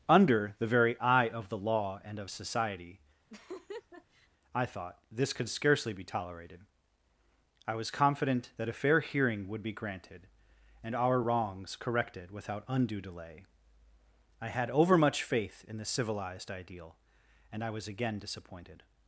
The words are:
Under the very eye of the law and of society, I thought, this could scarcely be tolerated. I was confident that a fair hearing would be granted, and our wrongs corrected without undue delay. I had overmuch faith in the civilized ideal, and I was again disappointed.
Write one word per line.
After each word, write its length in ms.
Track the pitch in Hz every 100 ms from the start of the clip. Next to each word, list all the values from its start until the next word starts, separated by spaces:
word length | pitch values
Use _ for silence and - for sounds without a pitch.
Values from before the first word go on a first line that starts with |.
| -
Under 460 | 175 180 113 101 -
the 80 | 113
very 320 | 120 117 120
eye 300 | 120 127 117
of 200 | 113 98
the 80 | 107
law 420 | 104 110 101 98
and 160 | 104 104
of 120 | 95
society, 720 | - 104 120 113 95 87 98 _ _ _ 214 - 370 _ 427 _ 349 _ _ _ _ _
I 100 | 120
thought, 320 | 123 101 87 - _
this 220 | 110 135
could 160 | - 117
scarcely 440 | - 147 143 117
be 120 | 98
tolerated. 560 | 92 110 90 85 85 90 101 _ _ _ _ _ _ _ _ _ -
I 80 |
was 160 | 113 110
confident 600 | - 143 143 135 123 - -
that 120 | 113
a 140 | 110
fair 180 | 139 156
hearing 460 | - 143 127 107 95
would 160 | 107
be 100 | 107
granted, 540 | 104 107 95 - 92 92 _ _ _ - -
and 120 | 113
our 260 | 120 123 127
wrongs 580 | 117 117 107 95 95 -
corrected 540 | - 117 117 - 90
without 340 | 104 - 104 -
undue 320 | 131 120 104
delay. 440 | 95 87 82 80 - _ _ _ - _ _ _ _ _
I 80 | 113
had 220 | 120 120
overmuch 540 | 131 175 180 147 -
faith 400 | - 123 98 - -
in 100 | 110
the 80 |
civilized 640 | 104 - 110 104 92 90 -
ideal, 440 | 95 92 87 82 - _ _ _ _ _
and 140 | 110
I 60 | 113
was 180 | 110 107
again 300 | 98 120 104
disappointed. 640 | 98 - - 92 85 90 _ _